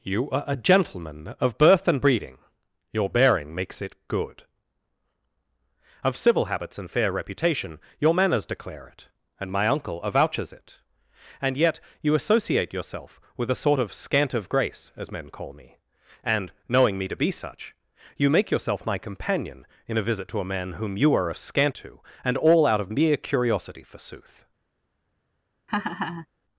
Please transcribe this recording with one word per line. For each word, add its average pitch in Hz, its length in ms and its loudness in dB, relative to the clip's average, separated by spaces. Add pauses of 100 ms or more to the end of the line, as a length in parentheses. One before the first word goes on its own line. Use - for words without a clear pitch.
You 101 280 -2
are 139 160 -2
a 139 100 -2
gentleman 92 800 0
of 123 200 -2
birth 175 280 6
and 143 140 2
breeding 101 380 0 (540)
your 104 160 0
bearing 87 460 2
makes 92 280 -6
it 98 120 -8 (120)
good; 90 380 -4 (1600)
of 131 140 0
civil 185 280 4
habits 92 340 -6
and 92 100 -10
fair 110 220 0
reputation 92 640 -2 (220)
your 160 160 4
manners 170 320 2
declare 73 400 -10
it, - 220 -20 (300)
and 95 120 -6
my 101 160 2
uncle 107 340 -2
avouches 104 500 0
it; - 280 -20 (600)
and 135 160 -2
yet 156 240 2 (220)
you 147 140 4
associate 139 580 2
yourself 87 480 -8 (160)
with 120 140 -2
a 123 100 -2
sort 147 180 4
of 117 140 -2
scant - 400 0
of 110 160 -2
grace, - 480 -2
as 104 160 -8
men 76 160 -10
call 73 240 -12
me, 69 240 -20 (480)
and, 107 280 -2 (140)
knowing 120 300 4
me 95 100 -2
to - 100 -6
be - 140 0
such, - 460 -8 (400)
you 139 140 2
make - 200 2
yourself 120 360 -2
my 101 120 0
companion 98 680 -6 (200)
in 113 120 -2
a 101 100 -2
visit 98 220 -4
to 107 100 -4
a 92 100 -4
man 92 300 -4
whom 101 160 -4
you 139 160 4
are 95 160 2
a 82 80 -6
scant - 400 -2
to - 300 -16 (240)
and 123 140 0
all 160 260 6
out 110 160 4
of 95 100 -6
mere 151 280 2
curiosity, 117 640 -2
forsooth! - 640 -16 (2000)